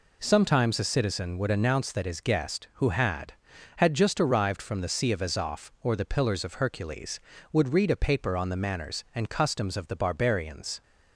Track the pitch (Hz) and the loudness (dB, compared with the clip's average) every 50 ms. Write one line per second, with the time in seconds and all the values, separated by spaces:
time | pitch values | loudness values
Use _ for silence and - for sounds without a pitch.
0 | _ _ _ _ - - 208 208 202 - 151 131 120 117 110 - 98 - - 139 | _ _ _ _ 2 4 6 6 6 6 6 4 4 4 2 0 -2 0 0 0
1 | 104 101 - - 95 87 87 90 101 101 104 101 107 123 131 135 - - - 107 | 0 0 -2 -4 -4 -4 -4 -2 0 0 2 2 2 2 2 0 -2 -2 -4 -4
2 | 90 90 85 - _ - 110 87 71 - - - - - _ - 139 120 82 131 | -4 -4 -6 -4 _ 0 0 0 -2 -4 -8 -10 -10 -14 _ 0 0 0 2 2
3 | 127 107 80 73 - - - _ _ _ - - - - - - 175 170 147 131 | 0 0 -2 -4 -10 -14 -16 _ _ _ -20 -20 -20 -20 0 2 2 4 4 4
4 | 196 202 - - 180 131 127 110 101 98 98 - - - 107 95 90 87 - - | 2 2 2 0 2 2 4 4 2 2 0 -4 -6 -6 -4 -4 -2 -2 -2 0
5 | - 123 104 87 95 87 - 101 85 78 76 - - - - _ - 123 110 92 | 0 0 0 0 -2 -2 -2 -2 -2 -4 -6 -8 -12 -20 -20 _ -2 -2 0 0
6 | 98 _ - 143 135 117 98 87 - 90 - - 135 123 - - 95 78 78 - | -2 _ 0 0 2 2 0 -2 -4 -8 -4 -2 -2 -2 -2 -6 -8 -8 -8 -10
7 | - - - - _ - - - - _ - 156 151 127 135 185 208 175 - - | -8 -10 -10 -12 _ -20 -20 -20 -16 _ 2 2 2 4 4 2 4 2 2 2
8 | - - 143 135 - 98 92 90 90 92 92 92 98 101 95 87 78 67 - - | 2 2 2 0 0 -2 0 0 0 0 0 0 0 -2 -2 -4 -6 -8 -8 -10
9 | - _ _ 123 113 - - - 156 143 - - 113 95 87 104 85 - 107 - | -10 _ _ -6 -4 -4 0 0 0 0 0 -2 -4 -2 -4 -6 -6 -6 -4 -2
10 | 101 90 85 - 120 123 110 92 80 78 71 - - - - - _ _ _ _ | -2 -2 0 2 2 2 2 0 -2 -6 -12 -12 -10 -10 -10 -10 _ _ _ _
11 | _ _ _ | _ _ _